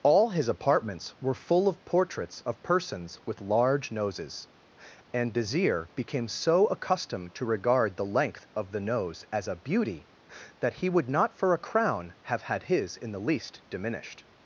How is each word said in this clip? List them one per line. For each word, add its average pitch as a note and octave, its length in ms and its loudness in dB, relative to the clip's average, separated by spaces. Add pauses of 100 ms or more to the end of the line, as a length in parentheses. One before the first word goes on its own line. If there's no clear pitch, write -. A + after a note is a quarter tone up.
All F#3 260 6
his D#3+ 200 0
apartments A2 720 0
were C3 140 0
full F3+ 320 2
of F3+ 180 -2
portraits F3 560 0
of A#2+ 220 -4
persons G#2 640 -2
with G#2+ 120 -6
large A#2+ 520 2
noses, G2+ 560 -4 (680)
and A#2+ 180 0
Désir A2 640 0
became A#2+ 340 -4
so E3+ 400 2
accustomed G#2+ 680 -4
to C3 100 -4
regard A2+ 520 2
the G2+ 80 0
length A2+ 500 -2
of G2 160 -4
the G#2 100 -4
nose G2+ 500 -4
as G#2 160 -2
a F#2+ 80 -4
beauty, B2+ 520 -2 (520)
that B2+ 160 0
he F#3 140 0
would F3 180 2
not D#3 280 0
for F#3 180 2
a E3 60 2
crown A2+ 640 -2
have A#2 180 -2
had G2+ 220 -2
his C3+ 340 0
in A2 140 -8
the G2+ 80 -6
least - 500 -4
diminished. G2+ 560 -8 (200)